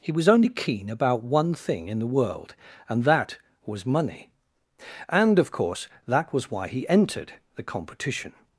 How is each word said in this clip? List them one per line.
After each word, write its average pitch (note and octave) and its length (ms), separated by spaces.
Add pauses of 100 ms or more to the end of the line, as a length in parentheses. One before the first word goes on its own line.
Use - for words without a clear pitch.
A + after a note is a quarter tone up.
He - 100
was D#3+ 160
only A#3 220
keen G#2 400
about A#2 340
one D3+ 300
thing F2+ 340
in A2 120
the A2+ 80
world, A2+ 480 (340)
and A#2 140
that C#3+ 340 (300)
was G#2 180
money; C#3+ 460 (760)
and, G#3 300
of E3 140
course, F2+ 360 (200)
that C3+ 260
was C#3 160
why F#2+ 180
he C3 220
entered F#3 440 (220)
the - 60
competition. - 720 (260)